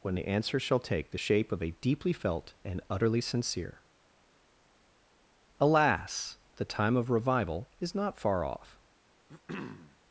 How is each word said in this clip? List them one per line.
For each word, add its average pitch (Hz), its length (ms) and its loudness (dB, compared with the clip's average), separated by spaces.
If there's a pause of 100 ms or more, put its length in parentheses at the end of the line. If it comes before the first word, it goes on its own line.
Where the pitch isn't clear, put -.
When 92 120 -2
the 90 140 -2
answer 107 340 0
shall 127 180 2
take 82 320 -2
the - 60 -8
shape 110 360 2
of 87 120 -2
a 85 80 -2
deeply - 420 -2
felt - 400 -4 (100)
and 92 240 -6
utterly 110 320 2
sincere - 640 -4 (1800)
Alas! 143 800 2 (200)
the - 80 -2
time 110 320 2
of 120 120 0
revival 117 680 0
is 175 160 -6
not 202 240 -4
far 92 260 2
off. - 340 -8 (1300)